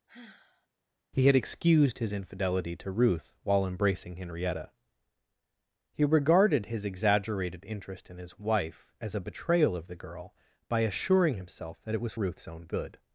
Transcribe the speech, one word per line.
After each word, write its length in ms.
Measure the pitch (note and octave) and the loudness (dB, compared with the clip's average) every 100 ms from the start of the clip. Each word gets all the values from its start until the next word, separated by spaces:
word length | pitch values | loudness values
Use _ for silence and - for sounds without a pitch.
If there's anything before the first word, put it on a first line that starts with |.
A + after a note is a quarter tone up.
| _ A#3+ A3+ - _ _ _ _ _ _ _ | _ -20 -20 -20 _ _ _ _ _ _ _
He 120 | - C3 | 2 4
had 100 | C3+ | 4
excused 640 | - - E3 D#3+ C#3+ - | 2 0 4 6 4 2
his 140 | A2 | -4
infidelity 640 | G2+ F#2+ F#2+ F#2+ F#2 F2 E2+ | -4 -6 -4 0 0 -2 -6
to 120 | G2 | -4
Ruth 460 | F#2+ A#2+ E2 - _ | 2 2 2 -4 _
while 240 | - G2 F#2+ | 0 2 2
embracing 500 | F2+ G#2 F#2 F#2 F2 | 2 0 0 -6 -10
Henrietta 540 | F2 E2+ F2+ D#2+ - _ _ _ _ _ _ _ _ _ _ _ _ | -8 -4 -2 -2 -8 _ _ _ _ _ _ _ _ _ _ _ _
he 80 | - | -2
regarded 640 | D3 D#3 C#3+ F3 G3+ C#3+ | 2 4 4 4 4 2
his 200 | G2+ A2+ | -2 -4
exaggerated 760 | G2+ F#2 G#2 G#2 G2 G2+ F2+ F2 - | -4 0 2 2 0 -2 -4 -6 -8
interest 420 | G#2 - F#2+ - | -8 -8 -12 -12
in 80 | F2+ | -12
his 220 | F2 - | -12 -6
wife 560 | G#2 G#2+ D#2+ - _ _ | 0 0 0 -8 _ _
as 140 | G#2+ | -6
a 80 | G2+ | -4
betrayal 540 | F2 - - E3+ C3+ | -6 -8 0 4 4
of 120 | F2+ F2 | 0 -6
the 80 | |
girl 400 | F2 - E2+ F2+ _ _ _ _ | -12 -10 -10 -12 _ _ _ _
by 120 | A2+ | 0
assuring 560 | A2 - - F#3+ E3+ | 0 -2 2 2 2
himself 440 | G#2 F#2 - E2 - | 0 -8 -10 -12 -10
that 80 | - | -4
it 80 | G#2+ | -4
was 140 | A2+ - | -2 -2
Ruth's 320 | F#2+ - - | -2 -2 -12
own 160 | E2 | -12
good. 340 | F2 G2 D#2+ - _ | -6 -4 -4 -12 _